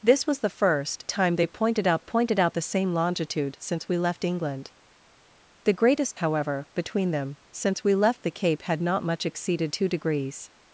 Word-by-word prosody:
This 250 +5 +6
was 290 -3 0
the 210 - 0
first 165 -7 0
time 180 -3 +2
they 170 0 +3
pointed 220 +3 0
out 165 -2 +3
pointed 230 -3 +1
out 170 -2 +4
the 170 - -2
same 190 +2 0
longitude 165 -4 -1
since 170 -4 -5
we 180 - +1
left 175 0 -1
England. 160 -7 -3 0.9
The 210 - +5
greatest 255 +7 +3
however, 150 -4 -1
between 180 +1 -1
them, 140 -2 -3
since 195 -1 -2
we 200 -1 +4
left 215 +5 +3
the 170 - -1
Cape, 165 -3 0
had 165 -2 -1
not 175 +3 +1
much 165 -1 -2
exceeded 165 -1 -2
two 195 -2 +1
degrees. 150 -6 -3
175 Hz, 185 wpm, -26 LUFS, 160-200 Hz, 0.9 s, This